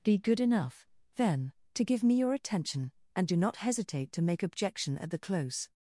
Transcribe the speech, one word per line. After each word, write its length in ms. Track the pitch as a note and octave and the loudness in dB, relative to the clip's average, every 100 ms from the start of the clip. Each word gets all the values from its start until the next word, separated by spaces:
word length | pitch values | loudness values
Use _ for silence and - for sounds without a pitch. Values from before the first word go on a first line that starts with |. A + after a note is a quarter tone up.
Be 140 | - G#3 | 2 2
good 220 | A3 A#3 | 2 2
enough, 480 | B3 A#3 B2+ - _ - _ | 4 2 0 -8 _ -20 _
then, 380 | - A3+ C#3 C3 _ _ | 0 2 2 -2 _ _
to 100 | - | -4
give 200 | A#3+ B3 | 0 2
me 100 | A#3+ | 4
your 180 | B3 B3+ | 4 2
attention, 600 | C#4 - F#3+ - C#3 C3 _ - - | -2 -2 -4 -2 -6 -6 _ -6 -2
and 100 | F3+ | 2
do 80 | |
not 220 | F3 F3+ - | 2 2 0
hesitate 560 | A#3 A#3 F#3+ C#3+ C3+ | -4 -2 -4 -4 -4
to 80 | - | -2
make 220 | E3+ F3 | 0 0
objection 540 | F3 - F#3+ - - C#3 | -4 -4 -6 -4 -6 -4
at 120 | E3 | -4
the 100 | E3 | -8
close. 500 | - F#3 C3 - - _ _ | -4 -2 -2 -6 -12 _ _